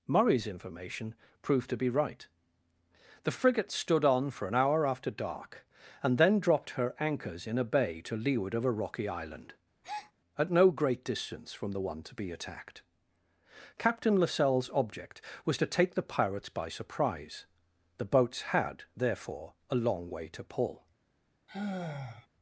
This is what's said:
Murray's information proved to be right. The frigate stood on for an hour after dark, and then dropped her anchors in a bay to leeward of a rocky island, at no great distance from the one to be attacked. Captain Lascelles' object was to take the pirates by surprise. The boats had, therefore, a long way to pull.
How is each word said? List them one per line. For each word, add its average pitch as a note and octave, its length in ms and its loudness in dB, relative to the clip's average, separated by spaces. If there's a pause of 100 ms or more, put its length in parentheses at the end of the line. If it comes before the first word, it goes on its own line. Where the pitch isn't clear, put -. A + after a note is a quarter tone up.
Murray's E3 400 4
information F#2 680 -8 (260)
proved C3+ 280 2
to A#2+ 80 0
be B2+ 120 0
right. C3+ 380 -2 (960)
The - 80 0
frigate A#3+ 400 2
stood D#3+ 320 2
on C3+ 280 6
for - 160 -6
an G2 80 -2
hour C#3+ 300 4
after C3 260 -2
dark, - 560 -8 (340)
and B2+ 160 2
then F#3+ 220 6
dropped D#3+ 320 2
her B2 280 -2
anchors C#3 460 -4
in A2+ 120 -2
a B2+ 60 2
bay A2 380 0
to - 160 -6
leeward A2 360 0
of A#2 120 -2
a C3 60 2
rocky G#2 360 -4
island, E2 460 -8 (840)
at E3+ 140 0
no F3+ 200 8
great C3+ 320 0
distance - 500 -6
from G2+ 180 -4
the G2 80 -4
one D#2+ 240 -4
to - 120 -14
be F#2+ 160 -6
attacked. - 520 -12 (920)
Captain A3+ 400 2
Lascelles' C#3 520 2
object - 520 -4 (220)
was - 140 0
to D#3 100 0
take F3+ 300 2
the F#3 60 2
pirates G2+ 480 -2
by E2+ 180 -4
surprise. E2+ 800 -4 (520)
The A2+ 80 -4
boats B2 360 4
had, - 420 0 (120)
therefore, G2 580 -4 (160)
a C3+ 60 0
long G2 340 0
way E2 200 -8
to - 140 -12
pull. - 420 -4 (1600)